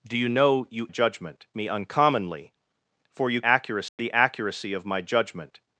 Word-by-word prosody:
Do 120 Hz, +1 st, -3 dB
you 120 Hz, 0 st, +1 dB
know 135 Hz, +1 st, +4 dB
you 115 Hz, 0 st, -7 dB
judgment -, -, -3 dB
me 105 Hz, -1 st, -5 dB
uncommonly, 105 Hz, -, 0 dB, 0.6 s
for 130 Hz, -2 st, -2 dB
you 120 Hz, 0 st, 0 dB
accuracy 115 Hz, -2 st, +1 dB
the 115 Hz, -1 st, -5 dB
accuracy 105 Hz, -4 st, +1 dB
of 95 Hz, -2 st, -6 dB
my 95 Hz, -2 st, -3 dB
judgment. 90 Hz, -, -3 dB
115 Hz, 155 wpm, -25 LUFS, 100-125 Hz, 0.6 s, know